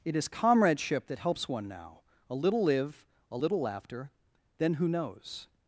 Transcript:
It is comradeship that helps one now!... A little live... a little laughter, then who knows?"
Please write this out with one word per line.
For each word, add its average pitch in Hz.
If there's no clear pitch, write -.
It 160
is 151
comradeship 196
that 135
helps -
one 110
now!... 85
A 123
little 196
live... 143
a 120
little 156
laughter, 120
then 160
who 165
knows?" 160